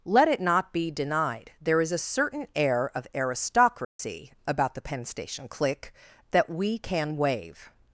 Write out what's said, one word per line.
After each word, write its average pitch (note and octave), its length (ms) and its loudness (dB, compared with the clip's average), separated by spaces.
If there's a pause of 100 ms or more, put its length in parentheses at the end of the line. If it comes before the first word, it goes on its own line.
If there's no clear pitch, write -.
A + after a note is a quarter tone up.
Let G#3 240 6
it G3+ 140 2
not F3+ 320 2
be E3 180 -2
denied, C#3+ 680 -2
there D#3+ 220 4
is D#3+ 100 0
a E3+ 60 -2
certain C#4+ 580 -4
air C3+ 380 2
of C3 200 -6
aristocracy B2+ 1160 -2 (160)
about C#3+ 260 0
the C3 60 -10
Penn B2+ 240 -8
Station - 420 -10
clique - 460 -2 (380)
that - 180 2
we G3+ 300 -2
can D3+ 400 -4
waive. A#2 520 -4 (240)